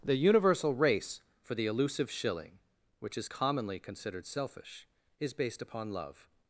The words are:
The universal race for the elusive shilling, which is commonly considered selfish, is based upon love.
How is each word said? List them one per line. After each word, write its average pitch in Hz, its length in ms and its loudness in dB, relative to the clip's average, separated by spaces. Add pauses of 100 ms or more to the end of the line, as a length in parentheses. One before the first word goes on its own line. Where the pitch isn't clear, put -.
The 135 120 2
universal 180 580 4
race 123 480 2 (220)
for - 100 -6
the 110 140 0
elusive 135 420 2
shilling, 87 480 -4 (440)
which 107 160 -6
is 113 100 -6
commonly 123 560 -2
considered 95 460 -10
selfish, - 600 -10 (340)
is 143 120 -4
based 123 300 -4
upon 110 280 -8
love. 82 380 -8 (220)